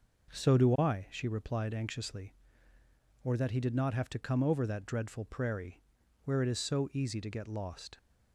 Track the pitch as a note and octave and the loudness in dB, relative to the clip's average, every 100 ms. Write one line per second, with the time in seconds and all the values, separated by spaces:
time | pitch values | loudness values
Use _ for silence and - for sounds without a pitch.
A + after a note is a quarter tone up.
0 | _ _ - - - C3 B2 B2 D#3+ G2 | _ _ -18 0 6 8 8 6 4 0
1 | - - B2 G#2+ - A#2 A2 A2 A2 - | -6 -6 -4 -4 -2 -2 -2 -2 -4 -4
2 | - G2+ G2 - - _ - - _ _ | -8 -10 -14 -18 -20 _ -20 -20 _ _
3 | _ _ B2+ A#2+ C3 B2 B2 B2 C3+ A#2+ | _ _ -2 0 2 0 0 0 0 0
4 | - B2 - B2+ C#3 D3+ A2+ G#2 G2+ A#2 | -2 -6 0 2 4 2 0 -2 -2 -4
5 | A2+ - G#2 - B2 G#2 F2 - _ _ | -2 -8 -10 -4 -2 -2 -8 -14 _ _
6 | _ _ - C3+ B2 A#2+ - C#3+ C3+ C#3 | _ _ -2 2 2 0 0 0 0 -2
7 | C3 A2 G#2 G#2+ G#2 G#2+ F#2+ E2 - - | -2 -2 -4 -8 -6 -6 -6 -8 -16 -20
8 | _ _ _ | _ _ _